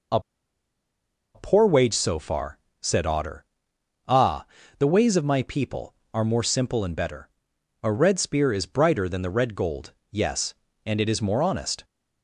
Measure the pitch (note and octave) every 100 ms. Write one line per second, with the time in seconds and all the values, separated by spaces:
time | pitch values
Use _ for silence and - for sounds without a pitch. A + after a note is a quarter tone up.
0 | _ A2+ - _ _ _ _ _ _ _
1 | _ _ _ _ - G3 A3 C#3 B2 -
2 | - E2 - D2+ C#2+ - _ _ - G2+
3 | E2 D#2 D2+ - _ _ _ _ _ _
4 | - C3 G#2+ C#2 - - - _ C#3+ F#3
5 | A#3+ F3+ C#3+ C#3 A#2+ D3 B2 - - _
6 | _ A2 A2 A#2 A2 C3 B2+ A#2+ F#2+ D#2+
7 | E2 C#2+ - _ _ _ _ _ A2+ G#2+
8 | F3 F#3+ - C#3+ C#3 G2 F#2 - D#3+ C#3
9 | F#2 F#2 F#2 G#2 B2 G2+ F2+ C#2+ C#2 _
10 | _ G#2 F2 C2+ - _ _ _ A2 G#2+
11 | G#2+ G#2 G2+ A2 F3 C#3 C#2 - _ _
12 | _ _